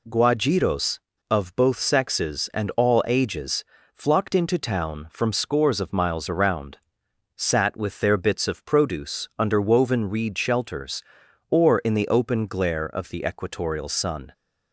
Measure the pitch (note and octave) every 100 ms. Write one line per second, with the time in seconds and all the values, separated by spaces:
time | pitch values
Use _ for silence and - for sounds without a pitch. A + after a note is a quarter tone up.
0 | A#2 A2 A#2+ A#2 C3+ F3+ A2+ C#2+ - -
1 | _ _ _ A2 F2+ - C3 B2 - C#3
2 | C3 - D#2+ D2 - - G#2 - B2 A#2
3 | - B2+ B2+ D#2+ C#2 - - _ _ _
4 | C#3 D#3 - F#3 E3+ F3 - F#2+ D#2+ D2+
5 | D#2 - A2+ - - D3 D3+ G#2+ F#2 F#2+
6 | F2+ E2 D#2 E2+ G2 E2+ C#2+ - _ _
7 | _ _ _ - - A#2 G2 - G#2 -
8 | G#2 G#2 G#2 G2 - E2+ - D3 C#3 E2
9 | C#2+ - - - A2 G#2 G2+ A#2 B2 B2
10 | G2+ A2 A2+ F#2+ - B2 A#2+ D#2 C2+ -
11 | _ - _ _ _ E3 E3 A2+ A2+ G#2+
12 | G#2 A#2+ B2 A#2 G#2+ F#2 F2+ D#2+ D#2 -
13 | F2+ F2 D#2 - F#2 - E2 D#2 D2 -
14 | F#2 D#2 C2+ _ _ _ _